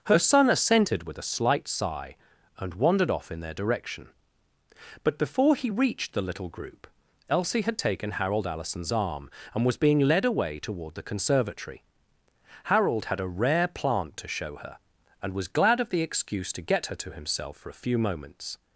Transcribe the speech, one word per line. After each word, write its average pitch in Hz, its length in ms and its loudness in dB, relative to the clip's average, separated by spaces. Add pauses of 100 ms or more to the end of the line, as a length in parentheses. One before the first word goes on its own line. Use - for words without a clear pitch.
Her 185 140 6
son 277 300 6
assented 180 560 4
with 80 140 -8
a - 140 -8
slight 131 340 2
sigh, 71 480 -4 (420)
and 92 160 -6
wandered 156 380 4
off 82 200 -4
in 82 80 -6
their 80 140 -8
direction. 104 540 -4 (960)
But - 160 0
before 269 360 4
he 247 140 -4
reached 220 460 -2
the 101 80 0
little 90 260 -4
group, - 400 -12 (400)
Elsie 180 340 0
had 220 180 -4
taken 104 340 -2
Harold 101 340 -2
Allison's 82 460 -6
arm 85 380 -2 (260)
and 117 100 2
was 123 120 2
being 151 220 4
led 147 240 4
away 101 360 -2
toward 82 360 -8
the - 80 -8
conservatory. 101 800 -2 (800)
Harold 170 400 2
had 98 140 -2
a 95 80 -2
rare 131 400 2
plant 104 500 -2
to - 100 -14
show 76 300 -8
her, - 200 -14 (460)
and 95 100 -4
was 92 140 -2
glad 220 320 2
of 240 100 -2
the 170 140 0
excuse - 500 -4
to - 80 -6
get 87 260 0
her 92 100 -8
to - 140 -10
himself 73 460 -8
for - 140 -12
a - 120 -20
few 123 140 2
moments. 82 600 -4 (160)